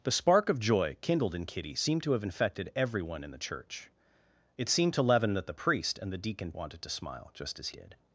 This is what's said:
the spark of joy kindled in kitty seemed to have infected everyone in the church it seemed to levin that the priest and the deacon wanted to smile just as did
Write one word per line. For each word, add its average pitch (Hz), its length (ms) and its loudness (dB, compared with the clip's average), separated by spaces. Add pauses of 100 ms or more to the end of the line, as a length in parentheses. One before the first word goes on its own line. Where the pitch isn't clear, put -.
the - 80 0
spark 196 380 6
of 151 100 2
joy 98 420 2
kindled 135 340 0
in 87 100 -4
kitty 78 300 -8
seemed 160 280 0
to 147 100 2
have 110 100 0
infected 98 520 -2
everyone 92 480 -2
in 73 60 -10
the 67 80 -12
church - 540 -10 (680)
it 123 100 -2
seemed 170 280 4
to 143 80 4
levin 117 320 6
that 92 100 -2
the 85 80 -8
priest - 480 -2
and 95 140 -6
the 92 40 -6
deacon 98 360 -6
wanted 82 300 -10
to - 80 -12
smile 65 440 -10
just - 240 -10
as - 120 -8
did 50 260 -16 (200)